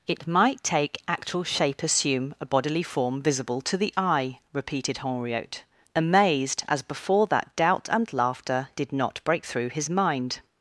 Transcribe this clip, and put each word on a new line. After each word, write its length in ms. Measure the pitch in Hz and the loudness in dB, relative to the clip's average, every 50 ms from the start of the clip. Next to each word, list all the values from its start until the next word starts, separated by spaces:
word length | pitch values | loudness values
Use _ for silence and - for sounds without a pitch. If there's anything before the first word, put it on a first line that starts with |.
| _ | _
"It 180 | - 165 - - | -4 -4 -4 -4
might 380 | 165 170 180 202 - 180 - - | 0 4 4 4 4 2 -2 -4
take 400 | - 175 151 147 143 - - _ | 0 0 0 0 0 -4 -10 _
actual 360 | - - - - - - 180 175 | -4 -4 -4 -4 -6 -6 -4 -4
shape 400 | - - - 170 143 139 - - | -2 0 2 0 0 0 -2 -2
assume 500 | 160 - - - 147 135 127 131 139 147 _ | 0 0 0 2 0 0 0 -2 -6 -8 _
a 40 | 143 | -4
bodily 360 | - 139 135 127 147 156 165 | 0 0 0 0 0 -2 -2
form 400 | 156 - - 151 127 123 131 139 | -4 -2 -2 -2 0 0 -2 0
visible 400 | 139 156 139 127 127 - 120 131 | 0 0 0 0 -2 -4 -4 -4
to 160 | 131 - 196 | -2 -2 0
the 160 | 180 214 - - | 0 0 0 0
eye?" 440 | 190 190 180 160 139 131 131 127 - _ _ | 0 2 2 2 0 0 -2 -8 -12 _ _
repeated 540 | - 143 - - 156 135 - - 127 - - | -6 -6 -6 -4 -6 -4 -4 -4 -6 -4 -4
Henriot, 580 | 131 127 123 120 120 117 113 - - - - - _ _ _ _ _ _ | -4 -4 -2 -4 -2 -4 -4 -4 -6 -14 -16 -16 _ _ _ _ _ _
amazed 720 | 165 160 165 175 196 208 185 151 135 135 135 - - - - | 0 2 6 6 6 6 6 4 2 0 -2 -4 -6 -2 -2
as 120 | 151 135 | -4 -4
before 460 | 123 - 147 - - - 190 202 214 | -2 -8 -10 -8 0 2 4 4 4
that 260 | - 147 123 - - _ | 4 2 0 0 -2 _
doubt 320 | - 165 170 190 - _ - | 2 4 4 2 2 _ -2
and 220 | - - - - - | 0 0 0 0 0
laughter 560 | 127 120 123 127 - - - 131 127 135 - _ | 0 2 0 0 -4 -4 -2 -2 -2 -2 -6 _
did 160 | - 139 - 147 | -6 -4 -2 0
not 260 | 135 127 - - - _ | -2 -2 -2 -2 -4 _
break 200 | 156 156 135 - | 0 0 0 -2
through 260 | - - 123 120 123 | -4 -4 -2 -2 -2
his 200 | - 160 147 147 | -4 -4 -4 0
mind. 520 | 175 196 196 175 147 131 127 127 - - _ _ _ _ | 0 2 2 2 2 0 -2 -4 -6 -8 _ _ _ _